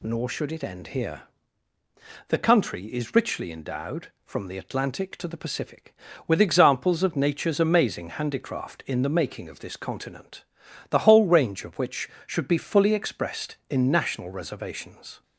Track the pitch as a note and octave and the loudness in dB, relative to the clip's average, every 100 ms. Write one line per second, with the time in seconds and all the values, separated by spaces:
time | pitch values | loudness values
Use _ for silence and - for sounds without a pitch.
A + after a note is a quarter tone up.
0 | A2+ A2+ B2 - D3 D#3+ G#2+ F#2 E2 C3+ | -4 -4 -4 -4 -4 -4 -8 -8 -8 -4
1 | G2+ D2 - _ _ _ _ _ _ _ | -4 -6 -16 _ _ _ _ _ _ _
2 | - - - D3+ - A#3 - F#2 G2+ B2 | -20 -20 -4 0 4 4 4 -8 -6 -6
3 | A#2 A3+ A3+ - F2+ D#2+ D#2 D#2 E2 D3 | 2 0 0 -6 -8 -8 -8 -8 -6 -8
4 | - _ _ - F#2+ F#2+ - C3 C3+ B2+ | -10 _ _ -8 -6 -8 -6 -4 -4 -4
5 | F#3+ - E3+ D#3+ D3+ - C3 - - _ | -8 -8 -10 -8 -8 -6 -8 -12 -20 _
6 | - - - D#3+ F#3+ E3 D#3 C3 F#3 E3 | -20 -16 0 4 4 8 8 8 2 2
7 | F3+ D3 C#3+ C#3+ E3+ D3+ D#3+ F3 A#2+ F2 | 0 2 0 0 -4 0 4 4 4 -2
8 | E2+ - D3+ - - E2+ - - - B2+ | -10 -4 -4 -4 -6 -10 -10 -14 -4 0
9 | C3+ E3 C#3+ - E2 D2 F#2 - - G#2+ | 0 0 -2 -4 -14 -12 -12 -8 -8 -8
10 | - E2+ - - _ _ - - - C#3+ | -10 -14 -18 -20 _ _ -20 -20 -2 4
11 | - A3 G3 E3 A#2 G2 F2+ - B2 - | 8 8 8 4 4 -4 -10 -6 -6 -6
12 | - - - - C#3 E3+ - G#3 G3 G#3 | -12 -14 -6 -4 0 -2 4 4 4 0
13 | - - - - - - _ C3+ B2+ D#3+ | -4 -6 -6 -6 -12 -16 _ 2 4 2
14 | - - F#2 F#2+ E2+ G2+ G2 - - G2 | 0 -8 -8 -8 -10 -8 -8 -10 -14 -18
15 | - - _ | -20 -20 _